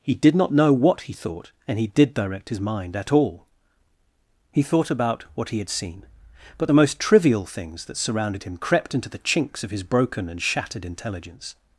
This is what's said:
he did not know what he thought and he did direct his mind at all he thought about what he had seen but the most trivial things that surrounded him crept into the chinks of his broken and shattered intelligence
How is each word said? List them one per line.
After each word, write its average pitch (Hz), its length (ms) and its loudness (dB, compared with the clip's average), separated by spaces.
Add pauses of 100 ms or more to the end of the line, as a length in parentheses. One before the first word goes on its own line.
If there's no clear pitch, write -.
he 131 140 0
did 151 200 6
not 185 160 2
know 147 220 6
what 131 280 4
he - 120 -14
thought - 380 -10 (160)
and 110 100 -2
he 113 100 -2
did 143 260 4
direct 95 360 -4
his 107 100 -6
mind 95 360 -6
at 101 160 -6
all 131 340 2 (1040)
he 143 120 2
thought 160 260 0
about 117 360 -2 (100)
what 117 140 -6
he 113 100 -4
had 98 100 -8
seen 90 360 -8 (520)
but 160 120 -2
the 156 60 4
most 147 240 6
trivial 135 480 4
things 85 400 -12
that - 120 -12
surrounded 107 460 -4
him 87 140 -10
crept - 360 -2
into 127 160 -4
the - 80 -14
chinks - 460 -4
of 98 60 -10
his 98 140 -6
broken 120 460 -2
and 85 120 -10
shattered - 440 -6
intelligence 87 720 -12 (240)